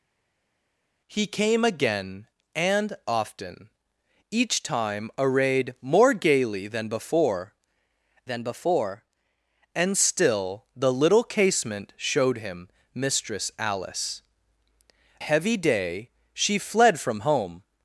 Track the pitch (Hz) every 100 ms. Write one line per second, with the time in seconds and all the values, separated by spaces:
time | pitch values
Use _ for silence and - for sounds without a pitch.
0 | _ _ _ _ _ _ _ _ _ _
1 | _ 208 208 - 214 226 233 160 127 104
2 | 95 95 110 _ _ - 180 202 208 -
3 | - 113 107 - 92 - 110 _ _ _
4 | _ _ _ 220 247 - - 131 107 104
5 | 107 - 135 131 135 131 131 - 127 170
6 | 254 208 170 139 120 101 101 110 110 110
7 | - 160 143 92 92 _ _ _ _ _
8 | _ _ - 120 117 117 170 170 104 101
9 | _ _ _ _ _ _ _ 165 180 196
10 | - - 156 104 92 101 _ 123 131 127
11 | 156 214 233 214 190 - 120 101 98 _
12 | - 147 131 117 107 87 90 _ _ 123
13 | 135 - - 98 - - 110 98 90 -
14 | - - _ _ _ _ _ _ _ _
15 | _ _ - 156 185 233 165 107 90 90
16 | 120 _ _ - - 104 - 214 233 156
17 | - 107 131 143 92 85 _ _